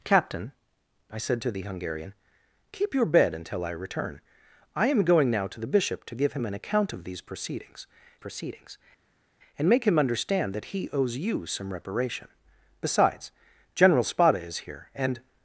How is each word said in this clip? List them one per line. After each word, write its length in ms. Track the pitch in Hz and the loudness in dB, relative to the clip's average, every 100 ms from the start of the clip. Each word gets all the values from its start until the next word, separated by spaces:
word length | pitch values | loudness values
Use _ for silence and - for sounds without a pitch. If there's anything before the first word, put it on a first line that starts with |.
"Captain," 480 | - 202 - 85 117 _ _ _ _ _ _ | 6 4 4 -10 -10 _ _ _ _ _ _
I 80 | 110 | -8
said 220 | - 120 | -2 -2
to 80 | 120 | -2
the 100 | 98 | -4
Hungarian, 540 | 95 92 85 78 85 - _ _ _ _ _ | -6 -6 -6 -6 -10 -14 _ _ _ _ _
"keep 240 | - 403 | -4 -2
your 100 | 269 | 0
bed 300 | 196 160 98 | 4 6 4
until 280 | 80 82 92 | 0 -6 -4
I 60 | 87 | -4
return. 500 | 85 95 - - 71 _ _ _ _ _ | -6 -6 -6 -6 -8 _ _ _ _ _
I 120 | 151 233 | -2 0
am 180 | 262 | 2
going 240 | 165 170 135 | 4 4 4
now 160 | 110 | 0
to 140 | 95 - | -2 -6
the 80 | 127 | 0
bishop 380 | 190 - 90 | 0 0 -6
to 100 | - | -10
give 180 | 120 135 | -2 -2
him 100 | 123 113 | 0 -4
an 80 | |
account 360 | 101 - 214 202 | -6 0 0 0
of 120 | 98 | -6
these 180 | 90 90 | -8 -10
proceedings 640 | - 92 - 135 - - - _ - _ | -10 -10 -6 -8 -10 -20 -20 _ -20 _
proceedings, 600 | 98 - 170 - - - _ _ _ _ _ _ _ - | -12 -8 -8 -10 -16 -20 _ _ _ _ _ _ _ 0
and 80 | 156 | 4
make 160 | 247 | 4
him 160 | 226 165 | 4 4
understand 540 | 135 117 - 196 107 | 2 0 -2 -2 0
that 180 | 104 - | -4 -6
he 180 | 196 - | -6 -4
owes 260 | 143 127 120 | 0 0 -2
you 280 | 196 185 | -4 -4
some 280 | 85 - 98 | -4 -6 -6
reparation. 560 | 90 98 104 127 - - _ _ _ _ _ | -6 -4 -2 -2 -6 -14 _ _ _ _ _
Besides, 540 | - - 151 - - _ _ _ _ | -2 4 2 2 -18 _ _ _ _
General 320 | - 185 143 | 4 6 6
Spada 340 | 110 - 170 101 | 2 4 4 4
is 180 | 85 82 | -4 -10
here, 280 | - 73 - | -10 -14 -12
and..." 240 | - 131 123 _ _ | -4 -4 -4 _ _